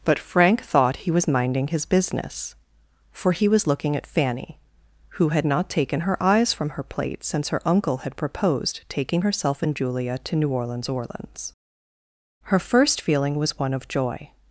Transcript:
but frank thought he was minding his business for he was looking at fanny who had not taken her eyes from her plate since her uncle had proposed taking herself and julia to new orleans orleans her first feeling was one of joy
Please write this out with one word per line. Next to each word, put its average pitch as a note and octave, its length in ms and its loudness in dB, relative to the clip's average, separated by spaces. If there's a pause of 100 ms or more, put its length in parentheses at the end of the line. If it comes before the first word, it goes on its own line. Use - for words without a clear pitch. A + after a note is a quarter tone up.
but D#3 160 2
frank F3+ 440 2
thought C3 440 2
he F3 40 0
was F3 160 2
minding B2+ 400 2
his D#3 180 -2
business - 680 -2 (560)
for - 220 0
he G3+ 140 2
was G#3 200 4
looking D3 280 0
at - 120 -4
fanny C3 500 -2 (580)
who D#3+ 140 4
had D3+ 160 2
not D3 260 2
taken C#3+ 320 -2
her F#3 220 -2
eyes G#3+ 300 4
from D3+ 180 -4
her - 120 -8
plate - 420 -6
since D3 240 -2
her - 160 -2
uncle E3 320 2
had C3 180 -8
proposed - 720 -2
taking E3+ 360 -2
herself F3+ 420 -2
and D3+ 120 0
julia B2+ 500 -2
to D#3+ 120 -4
new D3+ 140 0
orleans A#2+ 380 -4
orleans - 640 -8 (920)
her F#3+ 140 2
first B3+ 420 2
feeling C#3+ 360 0
was D3+ 220 -2
one C3+ 140 0
of C3 160 -4
joy C3 420 -4 (200)